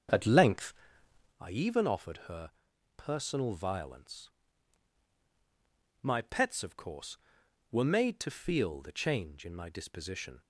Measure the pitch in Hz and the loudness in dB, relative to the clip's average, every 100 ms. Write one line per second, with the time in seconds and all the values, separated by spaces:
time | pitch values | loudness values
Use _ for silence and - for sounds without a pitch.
0 | - 104 107 139 139 95 - - - - | 2 2 8 8 8 4 -6 -14 -20 -20
1 | _ _ _ _ - 101 208 233 190 98 | _ _ _ _ -8 -2 2 2 2 0
2 | - 80 - 85 80 _ _ _ _ - | -4 -12 -10 -10 -10 _ _ _ _ -12
3 | - 147 - 143 123 87 92 95 71 64 | -6 -4 -2 -2 -2 0 -2 -2 -6 -12
4 | 67 - - _ _ _ _ _ _ _ | -16 -16 -18 _ _ _ _ _ _ _
5 | _ _ _ _ _ _ _ _ _ _ | _ _ _ _ _ _ _ _ _ _
6 | 135 120 - - 262 - 92 - 95 73 | 0 0 0 2 2 2 -8 -10 -10 -10
7 | - - _ _ _ _ _ 113 131 208 | -12 -14 _ _ _ _ _ 2 4 4
8 | 247 - - - - 165 95 71 73 - | 2 0 -8 -6 0 2 2 -2 -10 -4
9 | 160 135 82 71 85 87 85 95 - - | 0 0 -4 -10 -10 -8 -8 -10 -10 -10
10 | 82 92 - 65 | -8 -8 -10 -14